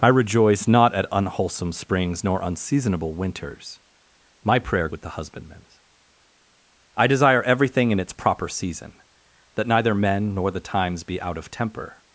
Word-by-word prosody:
I - - +8
rejoice 110 -5 +4
not 120 0 +6
at 95 - 0
unwholesome 95 -3 -2
springs 90 0 -3
nor 95 -2 -1
unseasonable 90 - -2
winters: 90 +2 -9 0.6
my - - +4
prayer - - -1
with - - -11
the - - -11
husbandman's; - - -15 1.2
I 115 - +5
desire 135 -2 +5
everything 125 -1 +2
in 105 - +1
its 90 -1 -5
proper - - -1
season, 85 -5 -7 0.6
that 110 - -2
neither 115 0 +3
men 100 0 0
nor 95 +1 -1
the 95 - -6
times 90 -2 -3
be 90 +2 -7
out 90 -2 -6
of 80 - -12
temper. 110 -2 -8
100 Hz, 155 wpm, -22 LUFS, 90-115 Hz, 1.2 s, I